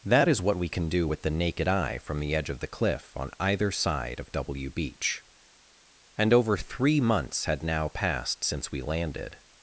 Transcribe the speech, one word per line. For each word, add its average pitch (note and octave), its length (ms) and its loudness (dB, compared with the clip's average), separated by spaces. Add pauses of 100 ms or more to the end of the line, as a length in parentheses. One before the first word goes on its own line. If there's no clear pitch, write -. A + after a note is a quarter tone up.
That C3+ 240 6
is C3 140 4
what F#2 160 2
we F2+ 100 0
can E2 220 0
do E2+ 180 2
with D2+ 180 -2
the D#2 80 0
naked E2 360 0
eye D#2+ 320 0
from D2+ 220 -4
the D2+ 140 0
edge D2+ 140 0
of C2+ 120 -6
the - 60 -4
cliff - 500 -2
on C2+ 140 -6 (100)
either G2 300 2
side B1 500 -2
of" - 100 -12
W" C2+ 400 -4
Beach. - 540 -4 (920)
And A2 160 4
over A2 240 4
three D3 440 0
months G#2+ 440 0
had D2+ 180 0
now D#2 260 0
passed - 560 -4
since - 260 -4
we C#2 100 -6
landed. D#2 580 -4 (240)